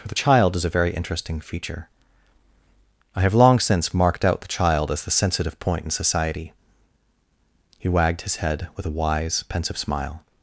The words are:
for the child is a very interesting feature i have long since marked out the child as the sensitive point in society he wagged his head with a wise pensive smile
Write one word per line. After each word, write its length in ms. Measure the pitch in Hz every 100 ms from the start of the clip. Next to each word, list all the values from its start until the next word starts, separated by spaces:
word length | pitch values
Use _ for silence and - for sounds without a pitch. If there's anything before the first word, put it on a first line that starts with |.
for 60 | -
the 80 |
child 420 | - 143 135 95
is 100 | 92
a 120 | 85 87
very 140 | 87
interesting 500 | 80 85 85 - 82
feature 480 | - 85 - 80 - _ _ _ _ _ _ _ _ _ _ _ _ -
i 40 |
have 120 | 95
long 240 | 110 123 123
since 340 | - 92 -
marked 300 | 90 90 -
out 180 | 95 -
the 140 | -
child 380 | - 87 78 76
as 100 | 76
the 80 | -
sensitive 480 | - 98 - 82 -
point 280 | - 85 78
in 40 |
society 640 | - - 85 80 80 80 _ _ _ _ _ _ _ _ _ _ _ _ _
he 100 | 95
wagged 320 | 87 82 85
his 160 | - -
head 320 | 80 78 82 -
with 100 | 85
a 100 | 78
wise 460 | 78 78 80 - -
pensive 280 | 85 82 -
smile 460 | - 71 71 - _ _